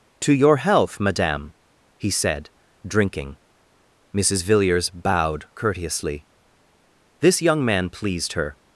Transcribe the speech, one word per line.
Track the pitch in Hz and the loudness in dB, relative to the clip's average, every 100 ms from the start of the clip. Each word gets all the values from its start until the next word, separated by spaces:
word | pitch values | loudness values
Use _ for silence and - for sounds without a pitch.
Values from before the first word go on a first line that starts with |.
| _ _ | _ _
'To | - | 2
your | 143 147 143 | 4 6 4
health, | 160 185 95 - | 4 2 2 0
Madame,' | 98 87 85 73 76 _ _ _ _ _ | -2 0 -2 -2 -8 _ _ _ _ _
he | 104 | -4
said, | - 95 73 - _ _ _ 92 | -2 -2 -4 -10 _ _ _ -2
drinking. | 101 98 82 69 69 _ _ _ _ _ _ _ | 0 0 -2 -10 -16 _ _ _ _ _ _ _
Missus | 101 92 98 | -2 0 -2
Villiers | 87 107 95 90 - | 2 2 4 0 -2
bowed | 87 98 90 80 76 - | -4 -2 0 0 -4 -12
courteously. | - 110 90 82 - 82 73 _ _ _ _ _ _ _ _ _ _ | -6 -4 -4 -6 -6 -6 -8 _ _ _ _ _ _ _ _ _ _
This | 180 190 | 2 4
young | 165 156 | 0 2
man | 123 98 90 | 2 0 -2
pleased | - 104 87 - | -4 -4 -4 -4
her. | - 73 - _ | -4 -6 -8 _